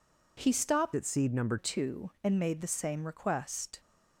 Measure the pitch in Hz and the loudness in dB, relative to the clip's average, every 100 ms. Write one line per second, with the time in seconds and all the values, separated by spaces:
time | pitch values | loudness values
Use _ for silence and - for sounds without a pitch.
0 | _ _ _ - 269 247 - 302 320 143 | _ _ _ 0 2 2 2 2 2 0
1 | - 139 135 127 120 113 - - 131 - | 0 2 2 2 0 0 -2 -2 -2 -4
2 | 185 _ 202 196 170 160 170 - 156 151 | -10 _ 0 2 2 -2 -4 -2 -2 -4
3 | 156 - 208 147 - - - - _ _ | -6 -4 -2 -2 -4 -8 -8 -12 _ _
4 | _ _ | _ _